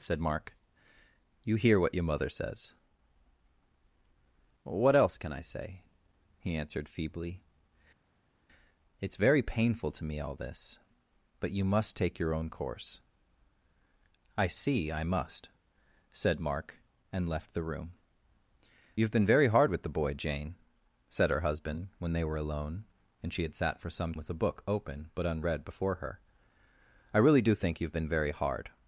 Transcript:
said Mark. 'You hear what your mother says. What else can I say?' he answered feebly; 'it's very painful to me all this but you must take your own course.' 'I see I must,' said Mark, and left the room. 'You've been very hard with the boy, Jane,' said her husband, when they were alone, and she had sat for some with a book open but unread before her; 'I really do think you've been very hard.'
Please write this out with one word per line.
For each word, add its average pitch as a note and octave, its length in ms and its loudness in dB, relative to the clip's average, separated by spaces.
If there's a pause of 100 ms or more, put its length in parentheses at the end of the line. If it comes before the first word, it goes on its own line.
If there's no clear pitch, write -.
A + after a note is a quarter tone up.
said E2 180 -2
Mark. D#2 380 -2 (840)
'You A2 140 0
hear G#2+ 220 6
what E2+ 140 4
your F2 100 0
mother D2+ 260 0
says. - 440 -6 (1900)
What B2+ 320 2
else B2+ 220 4
can - 140 -6
I C#2 100 -8
say?' - 420 -8 (560)
he F2 160 -4
answered D2 340 -4
feebly; E2+ 540 -6 (1600)
'it's G2 240 -2
very C3+ 200 6
painful A2+ 480 0
to - 120 -10
me D2+ 160 -4
all C#2 140 -6
this - 460 -10 (600)
but - 120 -2
you G2 120 0
must G#2 320 2
take F2+ 220 0
your D#2+ 160 0
own D#2+ 160 -2
course.' - 500 -8 (1400)
'I G2 120 2
see F2+ 440 2
I D#2 120 -2
must,' - 460 -2 (640)
said E2 280 2
Mark, D2 400 -4 (320)
and F2+ 180 -2
left D#2 240 -6
the E2+ 80 -2
room. D#2+ 320 -6 (1000)
'You've A2 160 0
been G#2 160 4
very C3+ 180 6
hard A#2+ 240 6
with E2+ 140 -2
the E2 80 -4
boy, C#2+ 240 0
Jane,' D2 420 -4 (540)
said F2+ 180 2
her D2 120 2
husband, D#2 580 -4
when E2+ 160 -2
they E2 100 2
were D#2 140 -2
alone, D2+ 480 -4 (360)
and F2 120 -6
she F2+ 80 -2
had D#2+ 120 -4
sat - 280 -2
for E2+ 80 -6
some E2 260 -2
with D#2 120 -10
a E2 120 -4
book G2+ 260 -2
open D#2 480 -6
but F2 100 -2
unread D#2+ 380 -2
before F#2+ 320 -4
her; C2 240 -10 (920)
'I G#2+ 60 4
really C3+ 220 8
do G#2+ 140 6
think F2 240 -2
you've D#2+ 140 -2
been E2 160 -2
very D2+ 220 2
hard.' C#2 380 -4 (180)